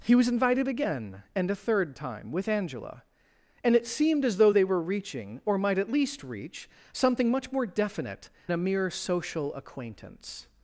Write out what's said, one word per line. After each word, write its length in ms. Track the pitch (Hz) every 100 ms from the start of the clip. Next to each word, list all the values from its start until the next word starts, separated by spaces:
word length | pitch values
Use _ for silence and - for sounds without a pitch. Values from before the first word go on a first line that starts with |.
He 120 | -
was 120 | 247 240
invited 400 | 240 247 254 269
again 560 | 247 247 139 104 95 -
and 160 | 196 180
a 40 |
third 400 | 196 - 214 165
time, 360 | 135 143 107 113
with 160 | 160 208
Angela, 560 | 214 180 123 - - _ _ _ _ _ _
and 120 | 247
it 100 | 233
seemed 400 | 233 - 311 302
as 120 | 254 190
though 140 | 214
they 140 | 202
were 180 | 190 185
reaching, 600 | 165 202 - 131 101 120
or 140 | - 196
might 200 | 202 190
at 140 | 196
least 320 | 285 277 -
reach, 460 | 131 107 143 - - - -
something 360 | - 254 247 240
much 220 | 262 -
more 140 | 269 226
definite 640 | - 208 - 120 98 - _ -
a 60 | 170
mere 320 | 185 190 185
social 640 | - - 175 - 165 143
acquaintance. 920 | 139 - - 117 107 98 95 - - - _